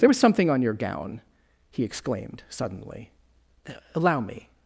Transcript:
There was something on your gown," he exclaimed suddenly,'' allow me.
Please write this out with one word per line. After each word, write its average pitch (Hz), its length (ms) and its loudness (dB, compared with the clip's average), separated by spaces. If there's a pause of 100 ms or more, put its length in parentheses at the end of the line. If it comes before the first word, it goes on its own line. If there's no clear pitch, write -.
There 247 80 8
was 269 100 6
something 202 320 4
on 131 140 2
your 110 120 0
gown," 98 460 -8 (500)
he 131 120 -4
exclaimed 110 680 -6
suddenly,'' - 580 -10 (840)
allow 165 260 2
me. - 300 -10 (140)